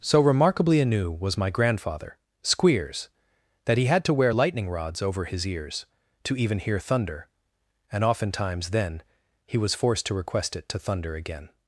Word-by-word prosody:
"So 150 - +6
remarkably 155 +4 +5
anew 110 -10 +1
was 95 +3 -3
my 95 -1 0
grandfather 100 -8 -1 0.2
Squeers - - +2 0.6
That 115 - +3
he 125 - +4
had 175 +8 +4
to 160 - +3
wear 130 -3 +4
lightning 115 - +1
rods 85 +1 -5
over 95 -1 -2
his 90 +1 -4
ears 85 -6 -6 0.4
"To 135 - -2
even 110 -4 0
hear 105 +2 -2
thunder 95 - -3 0.6
and 105 +2 0
oftentimes 95 -6 -1
then 90 -6 -2 0.4
He - - -3
was 105 -3 +1
forced 120 -3 +1
to 105 - -2
request 95 -2 -3
it - - -11
to - - -4
thunder 85 -5 -5
again." 80 -1 -10
100 Hz, 170 wpm, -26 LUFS, 85-120 Hz, 0.6 s, So